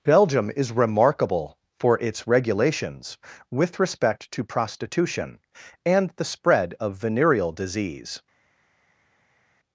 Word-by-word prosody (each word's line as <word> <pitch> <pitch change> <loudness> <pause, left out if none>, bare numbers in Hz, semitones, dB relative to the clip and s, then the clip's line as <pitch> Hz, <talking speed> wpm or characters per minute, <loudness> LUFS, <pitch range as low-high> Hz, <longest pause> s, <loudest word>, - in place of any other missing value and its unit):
Belgium 145 - +5
is 135 -4 -2
remarkable 115 -2 +2 0.2
for 120 -2 +3
its 115 -2 -5
regulations 120 - 0 0.3
with 170 +8 -1
respect 185 -1 -1
to - - -5
prostitution 165 - -3 0.5
and 185 0 +3
the - - -4
spread - - +2
of 105 -3 -4
venereal 115 - +2
disease. 95 -2 -7
120 Hz, 100 wpm, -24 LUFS, 105-160 Hz, 0.5 s, Belgium